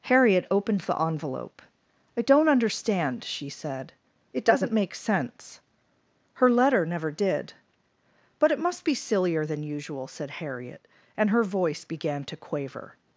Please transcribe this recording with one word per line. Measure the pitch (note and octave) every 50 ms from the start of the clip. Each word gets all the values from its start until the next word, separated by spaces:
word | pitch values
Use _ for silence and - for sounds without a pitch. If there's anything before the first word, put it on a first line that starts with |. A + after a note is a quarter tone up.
| -
Harriet | - B3+ C4 C4 A3+ F#3+ F#3 - -
opened | F#3+ G3+ G3+ - G#3+ F#3+
the | - - - -
envelope. | D#3+ E3 D#3+ D3+ D#3+ C#3 C3 B2+ A#2 - _ - - _ _ _ _ _ _ _ _ _ _
"I | A#3+
don't | A#3 - C#4 D4 D#4+
understand," | D#4 C#4+ B3+ A#3 G#3+ - - - - G3+ F3+ D#3+ C3+ B2+ - -
she | - - - C#3+ C#3
said; | - - - D3+ C3+ C3 C3 - _ _ _ _ _ _ _ _ -
"it | B3 -
doesn't | - - C4 - -
make | G#3+ A3 G3 - -
sense." | - - - G#3 E3+ C3 - _ - - - - - _ _ _ _ _ _ _ _ _ _ _ _ _ _ _
"Her | - B3+ B3+
letter | A#3+ A#3+ B3 C#4 C4+ G3+ E3
never | D#3+ F3 E3 D#3+ D#3
did." | D3 - G3+ F#3+ D#3+ D3 - - - _ _ _ _ _ _ _ _ _ _ _ _ _ _ _ _ _
"But | D4 D4+
it | D#4 -
must | D#4+ F4 - - _
be | E4 C#4
sillier | - - - A3 G3 F#3 F3+ E3 D#3 D3+
than | D3+ D#3 D3+ D3+
usual," | D3 D3 D3 D3 - D3 C3+ C3
said | C3+ - - D3+ C#3
Harriet, | - - E3+ D3 C3 B2 B2 B2 - - _ _ _ _ _ _ _
and | - G#3 G#3
her | G#3+ A#3 A3+
voice | F#3 F#3+ F#3+ F3+ D#3+ D3 - -
began | _ E3 D3 - D#3 C#3+ C#3+ C#3
to | - D#3
quaver. | - - - - D3 C#3 B2+ - - - - - _ _ _ _